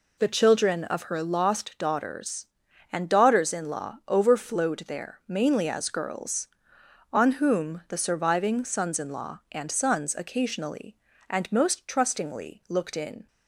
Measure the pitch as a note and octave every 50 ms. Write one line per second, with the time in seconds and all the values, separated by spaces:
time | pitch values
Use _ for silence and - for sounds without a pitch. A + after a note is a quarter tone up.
0 | _ _ _ _ A3 G3+ - - A#3 A3 A3+ A3 A3 F#3+ F3 E3+ E3 - - F3
1 | - - F3 D#3+ D#3+ E3+ E3+ F3 F3+ G3 G#3+ - - - - _ E3+ D#3 D#3 D3
2 | - F#2 D2 - - - - - - _ _ _ _ _ _ _ - _ - F3
3 | F3+ E3+ G3+ G3 A3+ C4 B3 G3 D#3+ - - E3+ D#3+ D3 D3+ - - - - A#3+
4 | _ - F#3+ G3 G3+ A#3 B3 - - - - F3 E3 E3 D#3 - E3+ - D3+ C#3+
5 | - - - _ _ - F3+ F#3+ A#3 D4 D4 A3 E3+ D3+ A#2+ D3 - - - E3
6 | D3+ - - - - - - - - _ _ _ _ _ _ - - - _ _
7 | _ _ - G3+ A#3 C4+ C4 - D4 D4 A#3+ F3 D#3 D3+ E3 F3 - _ F3+ E3+
8 | - - F3 D#3 E3+ E3 E3+ F3+ F#3+ G#3 A3+ A#3+ B3 - - G#3+ F3+ F3 D#3+ -
9 | D3 C#3 C#3 B2+ - D#2 - - _ _ - - - D#3 - - - C4+ A3+ D#3
10 | D3 D3+ - - F3 - - B3 B3+ A3+ - - D#3 D3+ - - - - _ _
11 | _ _ _ _ _ _ - F#3+ F3+ - G#3 A3+ D4+ F#4 - - _ - - C4+
12 | B3 - - - E3+ D3 C3+ A2+ E2 D2+ - _ _ _ E3+ F3+ F3 - - -
13 | D3+ - - - - _ _ _ _